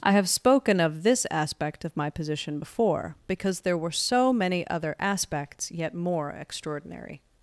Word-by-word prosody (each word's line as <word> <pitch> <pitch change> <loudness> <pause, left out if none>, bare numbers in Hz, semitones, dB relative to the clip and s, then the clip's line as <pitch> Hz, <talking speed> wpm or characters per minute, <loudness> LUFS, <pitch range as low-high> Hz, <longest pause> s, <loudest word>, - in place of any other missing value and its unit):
I 200 - +6
have 200 -2 +5
spoken 235 0 +5
of 160 -1 +1
this 245 +2 +4
aspect 150 0 -3
of 165 - -8
my 150 0 -2
position 150 -1 -5
before 160 +2 -1
because 190 -1 -2
there 180 -2 +1
were 170 +1 -4
so 250 - +4
many 180 -6 +1
other 160 -3 -3
aspects 165 -7 -2
yet 165 -2 -4
more 175 -4 -3
extraordinary. 150 -2 -10
170 Hz, 160 wpm, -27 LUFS, 155-195 Hz, -, I